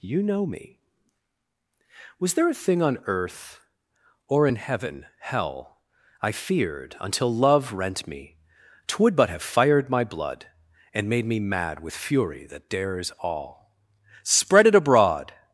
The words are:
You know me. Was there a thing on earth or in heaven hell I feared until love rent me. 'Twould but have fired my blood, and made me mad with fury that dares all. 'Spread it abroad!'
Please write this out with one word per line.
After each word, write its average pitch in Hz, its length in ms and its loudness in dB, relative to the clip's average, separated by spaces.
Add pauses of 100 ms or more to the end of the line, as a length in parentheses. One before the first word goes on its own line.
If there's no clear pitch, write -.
You 139 200 -2
know 202 240 -2
me. - 320 -12 (1400)
Was 180 140 -2
there 330 160 2
a 294 60 -4
thing 175 260 0
on 139 240 2
earth - 540 -6 (680)
or 147 200 2
in 127 100 2
heaven 98 500 -8 (140)
hell 73 640 -8 (400)
I 107 100 -2
feared 85 680 -4
until 120 320 -4
love 131 420 2
rent 95 340 -6
me. 71 300 -16 (480)
'Twould 214 280 2
but 131 140 4
have 82 140 -10
fired 139 480 2
my 123 140 0
blood, 76 420 -8 (480)
and 107 140 -2
made 117 180 -2
me 113 120 -2
mad 90 420 -4
with 80 140 -12
fury 85 520 -4
that - 240 -20
dares 95 500 -6
all. 76 560 -10 (480)
'Spread - 420 4
it 214 80 8
abroad!' 113 600 4 (200)